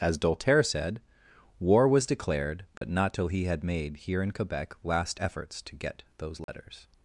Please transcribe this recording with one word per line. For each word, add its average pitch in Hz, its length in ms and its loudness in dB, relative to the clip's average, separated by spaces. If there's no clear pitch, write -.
As 85 160 2
Doltaire 135 460 4
said, 82 360 -2
war 104 280 6
was 135 200 4
declared, 80 680 -2
but - 160 -8
not 92 240 2
till 90 140 -2
he 92 180 0
had 85 180 0
made 78 340 -2
here 92 280 -2
in 98 80 -2
Quebec 78 500 -4
last 85 380 -2
efforts 80 440 -6
to - 120 -14
get - 280 -8
those 78 200 -8
letters. - 500 -14